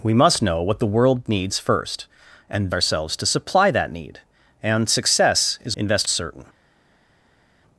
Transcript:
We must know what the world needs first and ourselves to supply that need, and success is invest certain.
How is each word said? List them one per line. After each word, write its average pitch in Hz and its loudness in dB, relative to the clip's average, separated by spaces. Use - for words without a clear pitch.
We 110 0
must 147 4
know 85 0
what 101 -2
the 117 0
world 123 2
needs 98 -2
first - -4
and 101 -2
ourselves 80 -4
to 104 -6
supply 190 2
that 95 0
need, 76 -12
and 110 0
success - 2
is - -6
invest 101 -2
certain. - -6